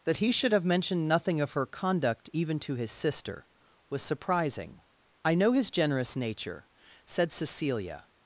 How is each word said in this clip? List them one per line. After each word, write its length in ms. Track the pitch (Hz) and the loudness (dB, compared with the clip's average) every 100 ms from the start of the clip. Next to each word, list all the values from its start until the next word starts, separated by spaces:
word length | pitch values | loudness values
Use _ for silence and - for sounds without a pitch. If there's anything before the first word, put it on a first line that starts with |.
That 120 | - 160 | 0 0
he 140 | 214 | 2
should 200 | 240 254 | 2 4
have 140 | 208 | 4
mentioned 420 | 180 180 175 180 156 | 4 2 2 0 2
nothing 320 | 165 - 160 | 2 2 0
of 120 | 143 | 0
her 120 | 143 | -2
conduct 640 | 131 - 185 185 131 113 - | -4 -2 0 2 2 -2 -4
even 260 | 156 160 156 | -4 -2 -4
to 140 | - | -4
his 160 | 127 113 | -4 -4
sister, 560 | - 160 - - 85 _ _ _ _ _ | -2 -2 -2 -10 -12 _ _ _ _ _
was 120 | 139 | -8
surprising. 800 | - 151 - 180 156 117 82 - _ _ _ _ | -4 -6 0 0 0 -4 -10 -14 _ _ _ _
"I 120 | 160 | 2
know 160 | 170 208 | 4 4
his 180 | 254 233 | 4 0
generous 440 | - 151 135 123 | 2 2 2 -2
nature," 520 | 135 117 107 98 80 _ _ - - | -2 -4 -4 -8 -10 _ _ -20 -20
said 260 | - - 175 | -8 -2 -2
Cecilia. 760 | - 156 - 147 120 87 73 _ _ | -2 -8 -4 -2 -2 -6 -10 _ _